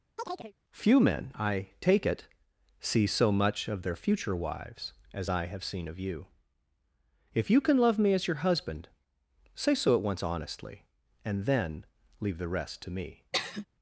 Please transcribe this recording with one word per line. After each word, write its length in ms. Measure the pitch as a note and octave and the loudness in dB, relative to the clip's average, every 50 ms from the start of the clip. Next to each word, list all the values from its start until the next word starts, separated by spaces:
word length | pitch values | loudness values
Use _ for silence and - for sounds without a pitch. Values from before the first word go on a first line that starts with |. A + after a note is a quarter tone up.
| _ _ _ - A#4 - F4+ - - G#3+ - _ _ _ | _ _ _ -12 -8 -8 -6 -6 -8 -12 -14 _ _ _
Few 280 | _ - - G3 B3 C#4 | _ -2 4 4 6 6
men, 320 | G#3 A2 D#2 C2 - C3 - | 6 4 2 0 -4 -10 -6
I 340 | - G#2+ G#2 G2+ F#2+ F#2+ - _ _ | -4 -2 -2 -2 -2 -4 -8 _ _
take 240 | - F3+ F#3+ G#3 - | 2 2 2 4 2
it, 220 | F2 F2+ - - _ _ _ _ _ _ _ _ _ _ _ | 0 -2 -2 -8 _ _ _ _ _ _ _ _ _ _ _
see 280 | - - - A2+ G#2 | -10 0 2 2 2
so 240 | G2 - - B2 G#2+ | 2 2 2 2 2
much 360 | G2+ G2+ G2+ G#2 G#2 - - | 4 4 2 2 0 -2 -6
of 160 | - G#2+ F#2 F2+ | -6 -6 -6 -4
their 120 | F#2 E2+ | -6 -6
future 400 | - - G#3 G#3 G3+ - G#2+ F#2 | -2 0 0 0 0 0 -4 -4
wives 580 | F2 E2 D#2 D#2 D#2 - - - - - - - _ _ - - | -2 -2 -4 -6 -8 -10 -14 -12 -12 -12 -12 -14 _ _ -12 -8
as 180 | G#2 F#2 G2+ | -6 -4 -2
I 160 | F#2 F2 E2+ | -2 -2 -2
have 180 | F2 G2+ F#2+ - | -4 -8 -10 -8
seen 240 | - - F#2 E2 | -8 -6 -6 -6
of 120 | D#2+ E2+ F#2 | -8 -8 -6
you. 280 | F#2 F#2+ F2 C#2+ - _ _ _ _ _ _ _ _ _ _ _ _ _ _ _ _ _ _ _ _ _ _ | -6 -6 -6 -6 -10 _ _ _ _ _ _ _ _ _ _ _ _ _ _ _ _ _ _ _ _ _ _
If 160 | A3+ G#3+ - | -2 2 4
you 120 | G#3 C#4 | 4 4
can 160 | - - C#4+ | 6 6 4
love 220 | B3+ A#3+ A#3 G#3+ G#3 | 6 6 4 4 4
me 140 | G#3 G3+ G3 | 4 4 4
as 140 | F3+ - | 2 0
your 100 | - D#3+ | -2 -4
husband, 520 | C#3 D#3 F#3 F3 - - - D#2 D#2+ F2+ - _ _ _ _ _ _ _ _ _ _ _ _ _ | 0 2 2 2 2 0 -6 -8 -8 -10 -14 _ _ _ _ _ _ _ _ _ _ _ _ _
say 220 | - - C#4+ D4 | -2 0 0 0
so 200 | - - D#3 B2 | 4 4 4 4
at 80 | G#2 G2 | 4 4
once 200 | G2+ G2 F2 G2 | 0 0 0 -2
honestly, 600 | E2+ E2+ E2 D2+ - - - - - - - _ _ _ _ _ _ _ _ _ | -2 -2 -2 -4 -8 -10 -12 -12 -14 -14 -16 _ _ _ _ _ _ _ _ _
and 220 | A2 G2+ G2 G2 | -4 -2 -2 0
then 400 | C3 C#3 B2 F#2+ D#2+ D#2 D2 - _ _ _ _ _ _ _ | 2 2 2 0 -2 -4 -8 -12 _ _ _ _ _ _ _
leave 180 | G#2+ G2+ E2+ | -4 -4 -2
the 120 | D#2+ F2+ E2+ | -2 -4 -2
rest 320 | F2+ F2 D2 - - - - | -2 -4 -4 -6 -10 -12 -10
to 80 | F#2+ | -8
me." 300 | F2+ F#2 E2+ C#2+ C#2+ _ _ _ - - - - - G#3 G3+ _ _ _ | -6 -6 -8 -8 -12 _ _ _ -6 -6 -6 -6 -10 -12 -14 _ _ _